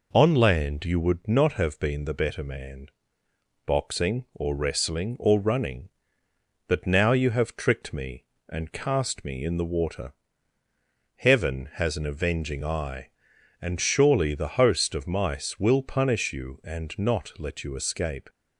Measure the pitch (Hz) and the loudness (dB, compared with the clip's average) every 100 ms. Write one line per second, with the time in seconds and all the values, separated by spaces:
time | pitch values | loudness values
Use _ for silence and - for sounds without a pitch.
0 | _ - 160 147 113 82 71 73 87 87 | _ 6 6 8 6 4 0 -4 0 0
1 | 85 85 - 120 147 - 82 - 76 71 | 2 0 2 2 2 2 -2 0 -4 -2
2 | 73 71 76 - 69 67 65 67 69 _ | -6 -2 -2 -2 -8 -8 -12 -14 -18 _
3 | _ _ _ _ _ _ - 71 - - | _ _ _ _ _ _ 0 0 0 -2
4 | 90 120 - - 73 71 71 - - 80 | 0 -2 -6 -6 -4 0 -2 -2 -4 -2
5 | 101 123 104 104 101 127 73 64 87 _ | -4 0 2 4 2 0 -4 -8 -14 _
6 | _ _ _ _ _ _ - 90 95 92 | _ _ _ _ _ _ -4 -2 2 4
7 | 107 131 127 117 117 - - 113 - 73 | 4 4 2 0 -2 0 0 0 -4 -8
8 | 65 64 _ _ - 80 80 - - 135 | -8 -10 _ _ -10 -8 -6 -8 -2 -2
9 | 127 - 73 65 78 85 85 85 82 - | -2 -6 -8 -4 -2 -2 -2 0 -2 -4
10 | 62 _ _ _ _ _ _ _ _ _ | -12 _ _ _ _ _ _ _ _ _
11 | _ _ 123 131 80 65 67 - 82 76 | _ _ 4 4 2 -2 -10 -2 -2 0
12 | 76 71 87 82 76 71 76 80 71 67 | -4 0 0 0 -2 -6 -4 -4 -4 -8
13 | - _ _ _ _ _ 87 87 - - | -14 _ _ _ _ _ -6 -2 -2 4
14 | 143 123 76 73 76 - 127 90 - 76 | 4 6 2 0 -4 4 4 4 -2 -4
15 | 78 95 90 69 - - 104 135 135 - | -4 -2 -2 -4 -8 0 2 2 0 -2
16 | 135 110 - 67 65 69 - 82 80 - | 0 0 -2 -6 -10 -12 -8 -8 -6 -2
17 | 104 107 - - 73 - 71 67 - - | 0 0 -4 -8 -8 -6 -8 -6 -6 -4
18 | 85 67 - _ _ | -4 -4 -12 _ _